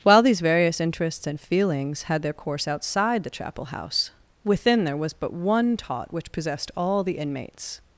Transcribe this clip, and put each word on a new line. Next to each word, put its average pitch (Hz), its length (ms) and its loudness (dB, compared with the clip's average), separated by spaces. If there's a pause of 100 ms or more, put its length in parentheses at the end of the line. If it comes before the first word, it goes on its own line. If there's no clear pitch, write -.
While 208 200 10
these 233 160 4
various 170 420 2
interests 165 460 -2
and 147 120 -6
feelings 147 640 -2
had 156 200 -2
their 151 100 -4
course - 340 -6
outside 202 560 -2
the 147 60 -8
Chapel - 360 -10
house, - 460 -4 (340)
within 214 400 4
there 143 100 -2
was 156 180 -4
but - 200 -6
one 220 420 0
taught - 380 -8
which 165 180 -8
possessed 156 460 -6
all 190 260 0
the 180 160 -4
inmates. - 640 -8 (160)